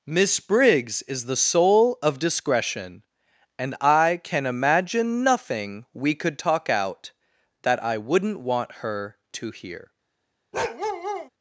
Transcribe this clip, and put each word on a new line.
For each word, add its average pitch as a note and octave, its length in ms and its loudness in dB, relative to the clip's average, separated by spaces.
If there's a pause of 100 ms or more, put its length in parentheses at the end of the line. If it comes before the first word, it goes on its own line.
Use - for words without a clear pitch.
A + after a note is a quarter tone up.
"Miss F3 340 2
Briggs F#3+ 640 2
is B2+ 220 -8
the B2+ 100 -4
soul G#3 640 4
of D3 180 0
discretion A2+ 840 -2 (540)
and C3 220 -4
I D#3+ 440 4
can C#3 240 -2
imagine F3+ 760 0
nothing A2+ 680 -2
we C#3+ 220 -2
could D3+ 240 -4
talk D#3+ 300 0
out G2 420 -2 (500)
that B2 220 2
I A2+ 140 -2
wouldn't F3+ 420 0
want B2 380 -2
her G#2 400 -6 (160)
to A2+ 180 -8
hear." - 400 -14 (1500)